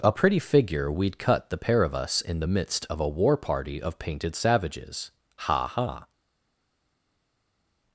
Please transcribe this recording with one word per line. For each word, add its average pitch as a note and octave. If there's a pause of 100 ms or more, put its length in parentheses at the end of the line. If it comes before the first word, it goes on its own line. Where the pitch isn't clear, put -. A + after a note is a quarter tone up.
A G#2
pretty F#3+
figure D#2+
we'd F#2+
cut -
the E2+
pair A2+
of D2
us C2
in E2+
the F2+
midst F#2
of D#2
a D2
war F#2+
party C#2+
of F#2
painted D#2+
savages! - (260)
Ha! B1+
ha! A#2 (1900)